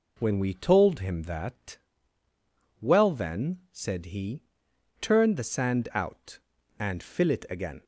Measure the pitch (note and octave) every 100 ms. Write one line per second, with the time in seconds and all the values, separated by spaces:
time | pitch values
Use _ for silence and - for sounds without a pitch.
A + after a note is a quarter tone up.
0 | _ _ A2+ G2+ F#2+ F#2 - F#3+ G3+ D3
1 | F#2+ E2+ E2 E2 F#2+ - - - _ _
2 | _ _ _ _ _ _ _ _ A2 F#3
3 | G#3+ C3 E2+ F2 D3 F3+ _ - - F2+
4 | E2 F#2+ G2 C3+ _ _ _ _ _ _
5 | - A3 A3+ E3+ A#2 - B2 B2 A2+ G#2
6 | E2 - - - _ _ _ _ G#2 F2+
7 | - - F3 B2 - F#2 F2 D2